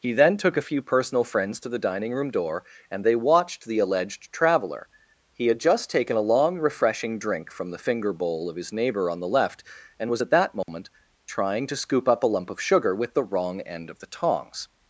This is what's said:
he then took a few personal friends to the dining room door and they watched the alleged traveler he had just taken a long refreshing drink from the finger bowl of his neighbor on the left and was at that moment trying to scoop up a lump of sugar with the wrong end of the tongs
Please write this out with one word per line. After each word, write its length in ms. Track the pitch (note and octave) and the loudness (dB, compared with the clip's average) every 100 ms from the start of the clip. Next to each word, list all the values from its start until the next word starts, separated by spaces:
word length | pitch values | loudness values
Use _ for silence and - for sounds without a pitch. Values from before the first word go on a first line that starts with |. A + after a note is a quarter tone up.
he 120 | B2 | -2
then 220 | A#2 D3+ | 6 6
took 220 | G3+ F#3 D#3 | 6 0 0
a 60 | |
few 180 | - C#3+ | -2 -6
personal 420 | - C3 B2 B2+ | 0 0 2 0
friends 360 | A#2 G#2+ G2 A#2+ | 0 0 -2 -6
to 100 | B2+ | -6
the 80 | A#2+ | -2
dining 340 | G2+ F#2+ A2 | -2 -2 -4
room 200 | B2+ C#3+ | -4 -2
door 320 | G#2+ E2+ E2+ - - _ | -2 -2 -6 -8 -20 _
and 160 | G2 | 0
they 100 | G#2 | 2
watched 500 | A#2 B2 E3+ F3 - | 2 4 4 2 -10
the 120 | A#2 A2 | -4 0
alleged 560 | F#2+ F#2 F#2+ - - | 2 0 -2 -8 -14
traveler 560 | - E3 E3 F#2 B1 - _ _ _ _ | 0 2 2 0 -10 -12 _ _ _ _
he 140 | - | -2
had 140 | A#2+ A#2 | 0 2
just 320 | E3 - - | 2 2 0
taken 260 | D3+ A#2+ A2+ | -2 0 0
a 80 | |
long 320 | G#2+ A#2+ D#3 F3+ | 4 4 4 2
refreshing 640 | D3+ - A#2 A2 A2+ A2+ | -2 2 0 2 -6 -4
drink 320 | G#2+ F2 E2 | -4 -4 -6
from 180 | - F2+ | -10 -8
the 80 | E2+ | -4
finger 340 | - A#2 G#2 | -4 -2 -2
bowl 380 | E2+ F2 D#2+ E2+ | -2 -2 -2 -6
of 60 | |
his 180 | E2 E2+ | -8 -8
neighbor 380 | G#2+ B2 G2+ F2 | -2 -2 0 -2
on 80 | E2+ | -2
the 80 | F2+ | 0
left 360 | C3 G2+ - - - - _ | 2 0 -4 -20 -20 -20 _
and 120 | A#2 | -4
was 140 | A#2 | -2
at 100 | A#2 | 2
that 240 | D#3+ F#3+ | 2 2
moment 360 | G#2 F#2 E2 - _ _ _ - | -4 -8 -8 -14 _ _ _ -10
trying 400 | - G2 G#2 C3+ | -4 -2 -2 -4
to 80 | C#3 | -8
scoop 340 | - C3 B2 | 0 2 4
up 120 | A#2 | 4
a 60 | A#2+ | 2
lump 220 | G2+ F2+ | 0 -4
of 100 | G2 | -8
sugar 340 | - F#3+ G#2 | 2 2 2
with 200 | G2 A#2 | -2 -2
the 100 | - | -2
wrong 380 | A#2+ F#2+ F2+ F#2+ | -2 -2 -2 -6
end 260 | - E2+ E2 | -10 -12 -12
of 120 | - | -16
the 60 | - | -18
tongs 640 | - E3+ F2 - - - _ | -4 -2 -2 -4 -16 -16 _